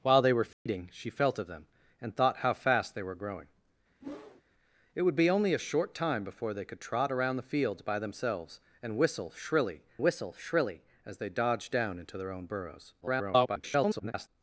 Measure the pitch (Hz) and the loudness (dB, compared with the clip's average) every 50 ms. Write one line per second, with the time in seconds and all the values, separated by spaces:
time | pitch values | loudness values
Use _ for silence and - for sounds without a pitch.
0 | _ 131 131 135 123 131 127 117 110 - - _ _ 120 104 92 90 90 - - | _ 8 6 8 8 6 4 4 2 -2 -6 _ _ -4 -4 -4 -6 -12 -16 -10
1 | - 117 - - 143 135 - - 98 90 85 78 76 _ _ _ _ _ _ _ | -10 -10 -2 0 0 0 2 -2 -6 -8 -10 -14 -16 _ _ _ _ _ _ _
2 | 123 113 101 - 127 131 127 - - 127 113 - - 135 127 113 98 - - 110 | -12 -8 0 4 2 2 4 2 0 0 0 2 2 4 4 4 2 -2 -8 -8
3 | 95 92 92 87 101 104 98 85 71 _ _ _ _ _ _ _ _ _ _ _ | -8 -8 -8 -6 -6 -8 -8 -8 -10 _ _ _ _ _ _ _ _ _ _ _
4 | - - 294 - - - - - _ _ _ _ _ _ _ _ _ _ _ - | -14 -14 -14 -14 -16 -20 -20 -20 _ _ _ _ _ _ _ _ _ _ _ 0
5 | 180 185 147 156 165 170 185 202 208 196 160 - - - - 147 185 - - - | 2 2 4 4 4 4 6 4 4 2 2 0 -2 0 0 0 0 0 -4 -4
6 | 165 160 135 107 98 95 - - 120 110 104 101 92 - - - - - 117 120 | -2 0 0 -2 -4 -6 -8 -6 -6 -4 -4 -4 -8 -8 -12 -14 -8 -4 0 0
7 | 135 139 135 127 127 131 131 127 120 - - 147 139 110 98 - - - 104 104 | 0 0 0 0 0 0 -2 -4 -4 -2 0 0 0 0 -2 -4 -4 -4 -2 -2
8 | 107 104 98 - - 120 104 87 82 - - - _ _ _ _ - 117 107 113 | -4 -6 -6 -4 -2 -2 -2 -2 -6 -12 -16 -20 _ _ _ _ -8 -6 0 2
9 | 160 160 - - 92 82 - - - - 156 156 127 98 80 73 _ _ _ - | 2 2 0 -6 -8 -10 -10 -12 -6 0 0 2 2 0 -4 -10 _ _ _ 0
10 | 127 - - - 110 92 - - - - - 170 135 104 85 - _ _ _ _ | 0 0 0 0 -10 -10 -10 -12 -8 0 0 2 2 0 -4 -10 _ _ _ _
11 | _ 110 101 _ 110 101 87 - 117 120 120 107 - - - 123 117 104 90 87 | _ -14 -8 _ -8 -4 -2 0 2 2 0 0 -2 -4 -2 -2 0 -2 -4 -8
12 | 85 - - 95 95 95 95 92 90 82 107 98 90 80 71 - - - _ _ | -10 -10 -8 -8 -6 -6 -6 -8 -8 -6 -6 -6 -6 -8 -12 -16 -20 -20 _ _
13 | - 127 127 131 - - - 127 123 123 104 - - - - 143 131 208 214 - | -4 -2 -2 -2 0 4 4 4 4 4 0 -6 -4 0 2 4 4 4 0 0
14 | - 107 - - - _ _ _ | -4 -6 -6 -6 -8 _ _ _